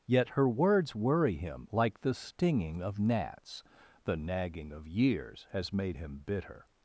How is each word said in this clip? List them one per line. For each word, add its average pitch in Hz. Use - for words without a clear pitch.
Yet 123
her 139
words 170
worry 123
him 71
like 113
the 135
stinging 98
of 98
gnats, 107
the 90
nagging 82
of 78
years 80
has 95
made 95
him 71
bitter. -